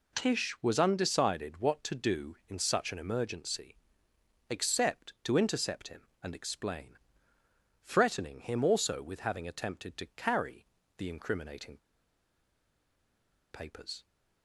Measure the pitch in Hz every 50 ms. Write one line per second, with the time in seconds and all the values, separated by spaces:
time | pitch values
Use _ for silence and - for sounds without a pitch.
0 | _ _ _ - - 254 247 - - - - _ - 120 110 - 170 190 196 190
1 | 185 - - - 139 107 90 78 73 73 80 85 110 143 151 - - - 147 131
2 | - 117 92 76 71 76 82 _ _ _ 98 90 - - - 95 - - - 85
3 | 80 92 110 123 120 - - 82 78 - - - 67 - - _ _ _ _ _
4 | _ _ _ _ _ _ _ _ _ _ 117 98 - - - - 247 190 - _
5 | _ - - _ _ - 120 160 220 214 - - - - 87 - - - - 82
6 | _ _ _ _ - 92 82 - - - - _ - 101 90 78 65 62 62 -
7 | _ _ _ _ _ _ _ _ _ _ _ _ _ _ _ _ _ - - -
8 | 240 240 - - 90 73 69 65 - - 120 120 127 170 220 214 - - 82 69
9 | 69 78 95 - - 113 98 92 85 87 - - - 104 90 - - 98 - -
10 | 90 - _ - - 226 247 208 - 65 - - _ _ _ _ _ _ _ -
11 | 98 90 85 78 - - 110 87 76 76 73 71 - - 71 - _ _ _ _
12 | _ _ _ _ _ _ _ _ _ _ _ _ _ _ _ _ _ _ _ _
13 | _ _ _ _ _ _ _ _ _ _ - - 82 76 - - - - - -
14 | _ _ _ _ _ _ _ _